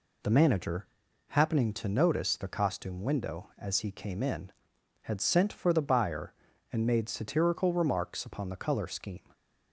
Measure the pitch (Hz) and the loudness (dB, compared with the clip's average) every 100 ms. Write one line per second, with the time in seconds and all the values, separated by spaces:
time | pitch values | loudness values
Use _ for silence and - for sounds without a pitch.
0 | _ _ 104 120 160 98 - 87 - _ | _ _ 2 6 6 4 0 -4 -6 _
1 | _ _ _ - 156 156 117 - 101 107 | _ _ _ 0 2 2 0 -2 -2 2
2 | 175 101 80 - 95 - 101 - 95 90 | 2 2 -2 -4 -6 -2 -2 -2 -8 -4
3 | 107 147 95 82 - - 101 - 107 - | -2 -2 -2 -8 -10 -12 -6 -4 -4 -8
4 | 101 92 135 87 92 _ _ _ _ _ | -8 -4 -2 -4 -8 _ _ _ _ _
5 | - 104 - 175 208 - 180 165 139 127 | -6 -4 2 2 2 0 4 4 4 2
6 | 95 76 78 _ _ _ _ 113 113 117 | 2 -2 -6 _ _ _ _ -2 2 2
7 | 110 - 107 156 170 170 185 175 160 92 | 0 -6 -2 2 2 2 0 2 2 2
8 | 90 - - - 95 92 - 127 90 - | -2 -6 -10 -6 -6 -4 -2 -2 -2 -6
9 | - 90 _ _ _ _ _ | -10 -10 _ _ _ _ _